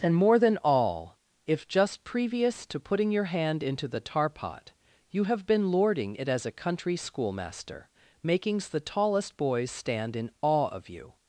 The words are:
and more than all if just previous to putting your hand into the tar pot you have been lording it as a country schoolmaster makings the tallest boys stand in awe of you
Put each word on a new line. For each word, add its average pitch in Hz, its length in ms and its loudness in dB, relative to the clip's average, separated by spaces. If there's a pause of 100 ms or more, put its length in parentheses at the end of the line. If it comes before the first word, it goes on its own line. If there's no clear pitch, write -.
and 170 140 4
more 208 240 6
than 220 240 6
all 101 560 2 (260)
if 156 220 0
just - 360 2
previous 240 640 -2
to - 120 -8
putting 208 320 0
your 208 140 0
hand 160 360 0
into 135 260 -4
the 120 120 -4
tar 151 300 0
pot - 420 -10 (400)
you 202 140 0
have 196 200 -2
been 214 260 2
lording 180 440 2
it 135 140 -4
as 127 180 0
a 113 60 -4
country 175 440 -4
schoolmaster 98 920 -6 (340)
makings 185 460 -2
the 156 100 -4
tallest 208 560 -2
boys 123 340 -2
stand 113 460 -4
in 113 160 -6 (100)
awe 151 280 2
of 95 180 -10
you 82 260 -14 (140)